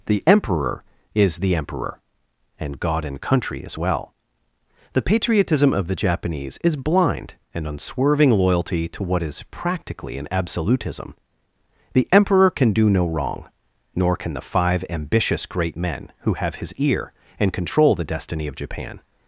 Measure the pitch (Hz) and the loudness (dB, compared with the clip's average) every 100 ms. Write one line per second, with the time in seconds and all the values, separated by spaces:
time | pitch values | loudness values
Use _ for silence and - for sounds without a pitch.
0 | - 104 - 208 - 82 65 50 _ _ | 0 2 6 4 4 0 0 -4 _ _
1 | _ 107 98 82 95 85 76 69 57 - | _ 2 2 2 0 0 -2 -6 -6 -8
2 | _ _ _ _ _ _ 73 69 82 80 | _ _ _ _ _ _ -8 -4 -2 -2
3 | 76 67 - 131 - 67 - - 87 73 | -4 -8 0 0 0 -10 -10 -4 -2 -2
4 | 50 _ _ _ _ _ _ _ _ 131 | -6 _ _ _ _ _ _ _ _ -2
5 | - 220 - 220 - 143 143 90 87 92 | 2 0 2 2 2 4 4 2 -2 -2
6 | 95 85 85 76 69 - 170 151 143 180 | 0 0 -2 -6 -6 -2 -2 -2 0 2
7 | 165 69 52 - _ 87 78 73 - - | 2 -2 -8 -18 _ -6 -4 -6 -6 0
8 | 139 147 147 107 92 87 85 85 85 - | 2 4 4 6 4 2 0 -2 -4 -6
9 | 90 90 80 - - - 175 180 - - | -2 -2 -2 -6 -12 -8 -6 -6 -8 -10
10 | 65 64 - 92 92 - 82 127 - 69 | -8 -8 -4 -4 -2 -2 0 0 0 -8
11 | - - _ _ _ _ _ _ _ 131 | -10 -16 _ _ _ _ _ _ _ 0
12 | - 202 202 190 190 - 120 104 110 95 | 4 2 4 4 4 4 2 4 4 4
13 | 85 80 65 50 - _ _ _ _ - | 2 0 -4 -6 -12 _ _ _ _ 0
14 | 90 87 85 76 - 95 90 90 - 82 | 0 0 -4 -6 -2 0 2 0 -2 -6
15 | 76 113 - 82 - 90 85 - 87 69 | 0 0 0 -2 -2 -4 -4 -2 -4 -4
16 | - _ - 90 85 - 85 - 143 85 | -12 _ -4 -2 -4 -4 -10 -2 0 0
17 | 52 _ _ - 98 - 87 - 151 87 | -4 _ _ -2 -2 0 -2 2 4 2
18 | 78 78 - 82 76 65 71 - 58 - | -2 -6 -4 -6 -6 -6 -8 -8 -10 -14
19 | _ _ | _ _